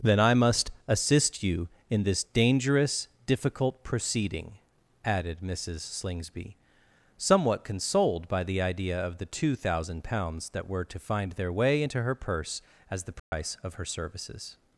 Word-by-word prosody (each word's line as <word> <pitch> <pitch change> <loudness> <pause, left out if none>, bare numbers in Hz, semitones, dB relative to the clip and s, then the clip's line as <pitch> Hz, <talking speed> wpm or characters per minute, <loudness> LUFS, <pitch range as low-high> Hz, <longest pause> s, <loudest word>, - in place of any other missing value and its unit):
"Then 105 -4 +6
I 115 +3 +8
must 120 -2 +5 0.2
assist 145 +6 +4
you 85 -3 -1 0.2
in 105 -3 +2
this 100 -2 +2
dangerous, 135 +4 +4 0.2
difficult 130 -1 0
proceeding," 110 -3 -2 0.5
added 90 -5 -1
Missus 90 -3 -5
Slingsby, 85 -2 -7 0.6
somewhat 175 - +4
consoled 95 - +1
by 95 0 0
the 95 +1 -1
idea 90 0 -1
of 90 -1 -5
the - - -7
two 150 -4 0
thousand 85 -5 -3
pounds 85 -8 -4
that - - -7
were 95 -2 -3
to 95 - -12
find 100 -5 -3
their 90 -1 -3
way 130 +10 +3
into 135 -4 -1
her 130 +2 0
purse - - -4 0.3
as 95 -1 -5
the - - -11
price - - -6
of - - -9
her - - -8
services. - - -8
100 Hz, 155 wpm, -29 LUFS, 90-125 Hz, 0.6 s, I